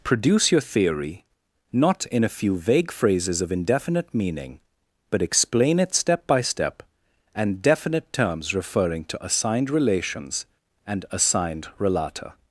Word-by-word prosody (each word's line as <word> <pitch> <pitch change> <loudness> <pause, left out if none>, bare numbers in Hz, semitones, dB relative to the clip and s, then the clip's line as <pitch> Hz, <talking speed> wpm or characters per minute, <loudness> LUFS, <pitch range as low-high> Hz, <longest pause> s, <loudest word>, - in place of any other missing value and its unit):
Produce 135 - +4
your 165 -4 +5
theory, 80 - -2 0.5
not 185 +11 +2
in 120 -2 +1
a 110 - +1
few 100 -3 -2
vague 165 - +2
phrases 90 -1 +1
of 90 - -4
indefinite 140 - -1
meaning, 80 - -5 0.5
but - - -1
explain 130 +9 +3
it 185 0 0
step 170 0 +2
by 135 -3 +4
step 120 - -3 0.5
and 100 -2 -3
definite 155 +3 +1
terms 85 - -1
referring 85 -3 -2
to - - -9
assigned 120 +5 0
relations 95 - -1 0.4
and 100 -2 -6
assigned 80 -3 +1
relata. 95 -3 -3
105 Hz, 135 wpm, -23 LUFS, 90-140 Hz, 0.5 s, your